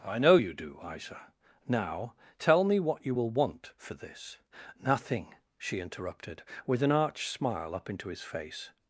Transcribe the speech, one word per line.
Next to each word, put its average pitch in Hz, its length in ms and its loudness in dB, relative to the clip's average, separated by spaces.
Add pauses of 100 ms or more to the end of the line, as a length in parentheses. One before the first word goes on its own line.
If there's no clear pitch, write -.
"I 101 140 -4
know 151 180 10
you 98 180 4
do, 76 280 -10
Isa. - 520 -12 (340)
Now 104 480 -2 (220)
tell 165 260 6
me 202 160 4
what 156 240 -2
you 127 120 -2
will 120 160 0
want 117 480 0
for - 160 -12
this" - 420 -14 (440)
"Nothing," 131 540 -2 (220)
she - 240 -6
interrupted, 87 640 -10 (240)
with 127 160 2
an 143 100 4
arch 151 360 0
smile 85 460 -4
up - 140 -8
into 98 220 -8
his 90 100 -8
face. - 520 -10 (180)